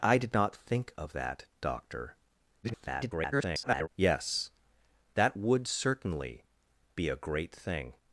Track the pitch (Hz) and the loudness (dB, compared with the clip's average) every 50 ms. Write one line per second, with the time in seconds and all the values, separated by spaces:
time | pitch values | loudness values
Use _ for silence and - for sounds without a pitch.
0 | - 107 123 127 127 113 - 107 101 101 - - - - 117 123 127 - - - | 6 6 4 4 4 2 4 4 4 2 0 -8 -4 -2 -2 -2 -2 -6 -10 -10
1 | 76 73 - 69 64 62 65 - - _ _ _ - 71 62 60 - _ - 64 | -10 -6 -6 -4 -4 -4 -6 -8 -14 _ _ _ -2 -2 -2 -2 -6 _ -10 -10
2 | 60 - - _ _ _ _ _ _ _ _ _ - 117 113 - - 135 131 135 | -10 -10 -14 _ _ _ _ _ _ _ _ _ -6 -6 -6 -6 -6 -6 -4 -4
3 | 135 117 - 80 80 - - 139 - 92 78 69 - - - - 80 - _ - | -4 -2 -2 -2 0 2 0 0 0 0 -2 -2 0 0 0 0 -2 -6 _ 4
4 | 92 90 78 67 - - - - - - _ _ _ _ _ _ _ _ _ _ | 4 4 4 2 0 -4 -4 -4 -6 -6 _ _ _ _ _ _ _ _ _ _
5 | _ _ _ 107 104 131 - 101 101 113 127 127 127 - - - - 131 131 - | _ _ _ 4 4 4 2 0 4 4 4 4 2 -2 -4 0 0 0 0 0
6 | - 98 82 73 67 62 60 - _ _ _ _ _ _ _ _ _ _ _ - | -2 -4 -2 -2 -4 -8 -10 -14 _ _ _ _ _ _ _ _ _ _ _ -2
7 | 85 76 65 67 - 80 76 76 82 - - - - 98 87 73 64 60 - _ | 0 0 0 -2 -4 -2 -2 -2 -2 -4 -10 -10 -6 -4 -4 -4 -4 -8 -12 _
8 | _ _ | _ _